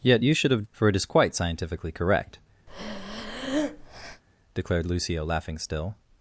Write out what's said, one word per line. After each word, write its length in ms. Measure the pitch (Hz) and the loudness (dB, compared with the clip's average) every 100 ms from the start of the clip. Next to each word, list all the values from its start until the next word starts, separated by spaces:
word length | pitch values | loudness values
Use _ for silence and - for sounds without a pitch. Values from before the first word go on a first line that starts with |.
"Yet 220 | 127 120 | 6 6
you 100 | 123 | 6
should 180 | 156 135 | 4 2
have 120 | 120 104 | 2 0
for 160 | - 107 | 2 4
it 80 | |
is 120 | 95 - | 4 2
quite 280 | 165 113 | 4 4
scientifically 560 | - 87 85 82 87 82 | 2 -2 -2 -6 -6 -8
correct,", 460 | - 87 90 - - _ _ - - 214 202 196 214 - 247 262 285 294 - - - - - _ _ _ | -2 2 2 0 -18 _ _ -20 -14 -12 -10 -12 -12 -12 -10 -2 -2 -2 -6 -18 -18 -18 -20 _ _ _
declared 320 | - - 87 85 | -8 -2 -2 0
Lucio 380 | 90 - 82 | -2 -2 -4
laughing 340 | 78 80 - 78 | -2 -2 -4 -10
still. 380 | - 78 80 104 _ _ | -6 -6 -6 -10 _ _